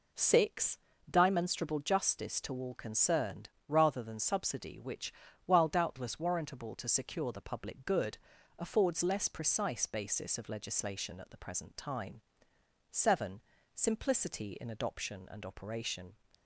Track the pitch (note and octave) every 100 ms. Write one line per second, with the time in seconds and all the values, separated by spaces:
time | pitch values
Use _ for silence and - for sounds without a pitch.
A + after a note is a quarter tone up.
0 | _ - - F3 G3+ - - - _ _
1 | - F3 F3+ F#3 F3+ - D#3 D3+ - F#3+
2 | - - G#2+ - - C3 B2+ B2 A2+ G#2+
3 | - E3 G#2+ E2 - _ - D3+ D#3 C3+
4 | A2 A2 - G3 - B2 D#2+ G#2+ A#2+ -
5 | - - - _ - F3+ D#3+ F3+ E3+ -
6 | A#2+ - E3+ F3 D3+ B2 A#2 - A#2+ -
7 | - - C3 G2+ - A#2+ G2+ - C3 F#3+
8 | A2 - - - _ - E3+ A3 F3+ D#3+
9 | F3+ G3 - - D#3 - G3 A#2 - G#2+
10 | G2 - - - A2+ G#2+ - - G#2+ G2
11 | - F2+ - - - F#2 - - - B2+
12 | G2 A2+ _ _ _ _ _ _ _ -
13 | - G3 G2 F#2+ _ _ _ - - A3
14 | - C4 E3+ - G#2 - A#2+ A2 A#2+ -
15 | - G2+ F#2 G#2+ F#2+ - G2+ A#2 A2+ -
16 | F2+ G2 _ _